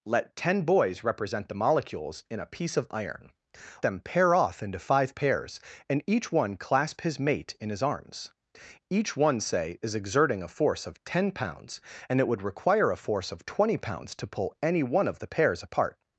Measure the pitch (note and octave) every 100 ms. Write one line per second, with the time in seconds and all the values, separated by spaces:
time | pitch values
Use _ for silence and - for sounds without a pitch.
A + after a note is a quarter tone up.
0 | G#2+ A2+ - - D#3+ G3 D#3 F#3 G#2 F2+
1 | A2+ G#2+ G2+ A2 G2 G2+ A#2 D3+ - E2+
2 | D2 - _ A2 - - E3+ - A#2+ A2
3 | F#2 - - _ _ - - - A#2+ F#2
4 | - F3 F3+ F3 G#2+ - G#2+ F#2 - C#3
5 | C3 - C#3 F#2 - - - - - C#3+
6 | - A3+ - E3 G#2+ G2 - C3+ D3+ -
7 | F3 C3+ C#3+ G#2 - - G#2+ G2+ C3+ G2
8 | - - - _ _ - - - _ F#3+
9 | G#3+ - D3+ A#2+ - F#2 E2 F2 A#2 G#2+
10 | G2+ A#2 D3+ G2+ F2 - D3 F2 F2+ -
11 | - F3 G3 - G2 C#2+ - - - -
12 | - C3 A#2 A2+ G2 - F3 G#3+ D3 F2
13 | - G#2 - F2 - - A3 D#3+ - D2+
14 | C2 - A2 - F#2 - D#3 F3 B2+ D#3+
15 | D3 - - - D3 E2+ - - G#2 -
16 | _